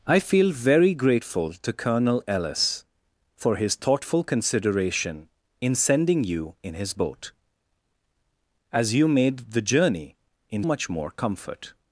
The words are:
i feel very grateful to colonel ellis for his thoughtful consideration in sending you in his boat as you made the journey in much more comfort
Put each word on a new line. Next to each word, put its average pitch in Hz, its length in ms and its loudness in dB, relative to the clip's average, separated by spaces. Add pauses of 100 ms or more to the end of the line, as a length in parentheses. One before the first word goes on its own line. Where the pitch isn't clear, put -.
i 165 120 4
feel 190 320 4
very 151 440 4
grateful 117 680 0
to - 100 -4
colonel 120 560 0
ellis 87 580 -4 (500)
for 110 200 0
his 104 200 -2
thoughtful 143 480 0
consideration 98 1040 -2 (340)
in 127 140 0
sending 160 480 2
you 82 400 -4
in 90 100 -10
his 95 220 -6
boat - 400 -6 (1400)
as 113 220 0
you 156 160 4
made 131 420 2
the 113 100 0
journey 107 540 0 (340)
in 104 140 -4
much 156 240 -2
more 78 220 -4
comfort - 640 -8 (180)